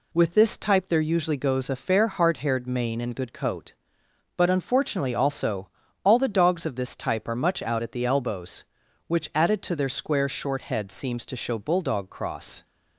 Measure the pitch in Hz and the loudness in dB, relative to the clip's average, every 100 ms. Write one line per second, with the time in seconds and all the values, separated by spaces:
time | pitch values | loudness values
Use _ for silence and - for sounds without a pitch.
0 | _ 165 170 214 220 - - 196 - 160 | _ 2 4 6 4 2 2 2 4 0
1 | 156 165 156 139 139 131 131 135 - 185 | 2 0 0 0 0 0 -2 -4 2 2
2 | 214 - 170 160 143 131 123 127 120 113 | 2 2 2 2 0 0 0 -2 0 -2
3 | 120 117 123 - 131 90 - _ _ _ | -4 -4 -6 -2 -2 -2 -10 _ _ _
4 | _ _ _ - 175 185 - 254 277 190 | _ _ _ 0 2 2 2 0 0 -2
5 | 135 107 139 - 123 98 92 _ _ _ | -2 2 0 0 -2 -4 -8 _ _ _
6 | 196 233 254 190 180 170 160 123 127 - | 4 4 4 4 2 2 -4 -4 -6 -4
7 | 139 113 - 117 156 - 110 117 117 123 | -2 -2 -2 -2 -2 -2 -2 -2 -2 -2
8 | 120 139 120 98 87 - _ _ _ _ | 0 0 0 -6 -8 -14 _ _ _ _
9 | _ 170 - 156 170 214 - 156 135 - | _ -2 0 0 2 0 -2 -2 -2 -4
10 | - 143 139 - 143 135 - 120 98 - | -2 0 0 -2 -4 -6 -2 -4 -4 -6
11 | 131 120 - 127 - 113 123 180 139 107 | -4 -4 -6 -8 -4 -4 0 -2 0 -4
12 | 95 - 95 76 - - _ _ _ | -4 -8 -6 -6 -12 -16 _ _ _